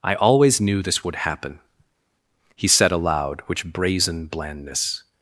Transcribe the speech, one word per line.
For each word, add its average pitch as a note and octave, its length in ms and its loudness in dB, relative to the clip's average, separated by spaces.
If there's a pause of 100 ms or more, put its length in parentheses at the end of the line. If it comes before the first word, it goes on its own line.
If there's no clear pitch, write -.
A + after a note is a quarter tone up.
"I G2 120 0
always C3 440 6
knew G2+ 220 2
this F#2 220 -2
would F2 140 -4
happen," D2+ 420 -6 (960)
he - 120 -2
said F#2 240 4
aloud D#2 560 -2
which - 180 -6
brazen F2 640 -2
blandness. D2 760 -8 (200)